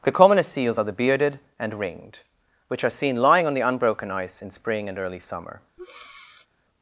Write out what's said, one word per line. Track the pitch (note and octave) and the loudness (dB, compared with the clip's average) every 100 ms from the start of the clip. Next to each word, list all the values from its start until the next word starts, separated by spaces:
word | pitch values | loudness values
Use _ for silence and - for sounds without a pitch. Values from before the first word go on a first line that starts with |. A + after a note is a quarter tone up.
The | - | 0
commonest | F3 F#3+ G3+ D#3+ | 6 8 8 2
seals | - B2 A2+ | -2 0 0
are | |
the | G#2 | -2
bearded | G2 B2 C3+ C#3+ C#3 _ _ | 0 0 2 0 -2 _ _
and | A2+ | -8
ringed, | G#2 G2 D#2 - - _ _ _ _ _ | -4 -6 -8 -18 -20 _ _ _ _ _
which | B2+ | -2
are | B2 | -2
seen | - C#3 A#2+ | -2 -2 2
lying | C3+ F3 D#3+ | 4 4 2
on | |
the | C3+ | 0
unbroken | A#2+ B2+ A#2+ G#2+ G#2 | 0 2 0 0 -6
ice | F#2+ F#2 - | -6 -8 -10
in | G2+ | -16
spring | - - G#2+ G#2 | -10 -4 -4 -4
and | F#2+ | -6
early | F#2+ F2+ | -8 -8
summer. | - F2+ E2+ - _ - F4+ - - - - - _ _ _ _ | -10 -12 -12 -18 _ -20 -20 -20 -20 -20 -20 -20 _ _ _ _